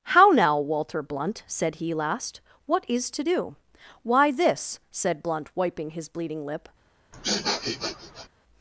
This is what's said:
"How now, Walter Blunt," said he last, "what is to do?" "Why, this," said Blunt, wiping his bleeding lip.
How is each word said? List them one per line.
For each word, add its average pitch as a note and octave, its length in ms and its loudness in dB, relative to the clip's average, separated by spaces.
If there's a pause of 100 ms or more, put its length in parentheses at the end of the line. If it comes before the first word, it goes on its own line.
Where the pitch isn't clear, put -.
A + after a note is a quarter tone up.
"How F#4+ 280 8
now, E3 280 6
Walter D3+ 420 -4
Blunt," D3 460 -6
said D#3+ 280 -4
he E3 180 -6
last, D#3 480 -6 (240)
"what F4+ 220 0
is B3 240 -4
to - 120 -8
do?" B3+ 340 -2 (480)
"Why, C4+ 280 4
this," B3 480 0 (120)
said E3 300 -2
Blunt, D#3 340 -6
wiping F3 360 -2
his D#3+ 160 -10
bleeding D#3 380 -8
lip. D3+ 240 -10 (1900)